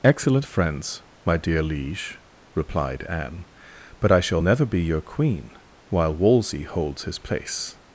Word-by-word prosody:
"Excellent 135 +1 +5
friends, 80 - -2 0.2
my 85 -1 +4
dear 80 0 +1
liege," 75 -3 -5 0.4
replied 65 -2 -3
Anne; 85 +2 -6 0.5
"but 105 - +4
I 90 -1 +8
shall 80 -2 +1
never 100 - +4
be 95 -7 0
your 80 -2 0
queen 145 - -2 0.3
while 80 -2 +2
Wolsey 100 - +4
holds 75 -5 -4
his - - -5
place." - - -4
85 Hz, 145 wpm, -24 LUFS, 80-105 Hz, 0.5 s, I